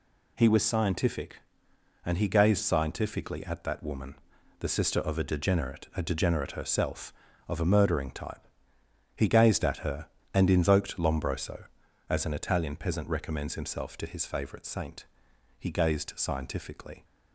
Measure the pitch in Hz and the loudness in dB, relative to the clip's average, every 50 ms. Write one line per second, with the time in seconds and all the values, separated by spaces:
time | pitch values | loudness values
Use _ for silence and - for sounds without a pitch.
0 | _ _ _ _ _ _ _ - 117 113 107 107 - - - 110 110 98 92 - | _ _ _ _ _ _ _ 4 6 6 6 4 2 2 0 0 0 0 0 0
1 | - 117 - - 80 - - - _ _ _ _ _ _ _ _ _ _ _ _ | 0 -2 -2 -4 -10 -10 -14 -20 _ _ _ _ _ _ _ _ _ _ _ _
2 | - 87 87 90 107 95 101 104 104 110 107 87 - - 92 78 78 80 - - | -4 -4 0 0 0 4 6 6 6 6 4 2 0 0 2 2 2 0 -2 -2
3 | 107 - - - 73 - 80 78 - 85 85 - - 80 76 - - 76 71 67 | -4 -2 -2 -6 -6 -6 -8 -8 -6 -6 -8 -6 -4 -6 -6 -4 -6 -6 -6 -6
4 | 67 69 - - - _ _ _ _ _ _ _ - 82 - - 92 - - - | -8 -12 -14 -16 -20 _ _ _ _ _ _ _ -6 -2 0 0 -2 0 0 0
5 | - 82 76 80 76 - 78 73 - 101 92 85 67 65 69 - - - - - | -2 0 -2 -2 -2 -2 -4 -2 0 0 0 0 0 -2 -8 -12 -18 -10 -6 -6
6 | 85 - 85 80 98 87 85 78 69 - - 73 71 - - - 87 71 - - | -2 -2 -2 2 2 2 2 2 -2 -4 -6 -8 -6 -4 -2 0 -2 -2 -4 -10
7 | - - - - _ _ _ _ _ - 85 80 82 87 101 104 101 95 85 73 | -14 -16 -18 -20 _ _ _ _ _ -6 -4 0 2 4 6 6 4 4 2 -2
8 | 69 67 - - 76 - - - _ _ _ _ _ _ _ _ _ _ _ _ | -2 -6 -8 -10 -10 -10 -10 -14 _ _ _ _ _ _ _ _ _ _ _ _
9 | _ _ _ - 110 92 - 113 113 113 101 - - 73 71 - - 78 71 73 | _ _ _ 0 0 4 6 6 6 6 4 4 0 0 -2 -2 -4 -4 -4 -4
10 | 78 _ _ _ _ _ - 98 95 90 92 92 87 98 98 98 101 - - 90 | -10 _ _ _ _ _ 4 4 6 8 6 6 8 6 6 4 4 0 -6 0
11 | 82 80 80 78 73 69 67 - - - - - - - _ _ _ _ _ _ | 0 2 2 2 0 -2 -2 -4 -6 -10 -12 -14 -14 -20 _ _ _ _ _ _
12 | _ _ 78 78 - 80 76 73 - - 98 87 82 73 76 - - 90 73 85 | _ _ -2 -2 0 -2 -4 -4 -2 -2 0 0 0 -2 -6 -4 -4 -4 -4 -4
13 | 76 - 80 71 - - 80 76 73 73 - 80 76 - - - 67 - - - | -4 -4 -4 -4 -2 -4 -4 -4 -4 -4 -6 -6 -8 -6 -6 -8 -8 -8 -8 -10
14 | 85 78 - 82 - - - 73 69 - - - - - - 98 80 73 80 - | -10 -10 -8 -8 -8 -4 -4 -6 -6 -6 -10 -14 -12 -8 -6 -6 -6 -6 -10 -16
15 | - _ _ _ _ _ _ _ _ _ _ _ - 90 78 - 82 82 78 71 | -20 _ _ _ _ _ _ _ _ _ _ _ -8 -4 0 2 2 2 2 0
16 | - - - - - - 73 67 65 - - 92 - - - - - - 78 - | -4 -8 -8 -8 -4 -4 -4 -4 -6 -6 -8 -8 -8 -8 -14 -14 -14 -16 -16 -16
17 | _ _ _ _ _ _ | _ _ _ _ _ _